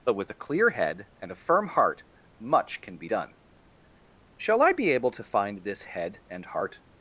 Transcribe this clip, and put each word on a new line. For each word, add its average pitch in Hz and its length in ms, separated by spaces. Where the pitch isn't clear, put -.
But 120 120
with 98 140
a - 120
clear 202 300
head 90 360
and 92 120
a 92 40
firm 180 320
heart 107 360
much 127 420
can 90 160
be 82 100
done. 87 320
"Shall 226 240
I 339 100
be 247 200
able 123 180
to 120 140
find 101 400
this 98 200
head 87 460
and 90 160
heart?" - 380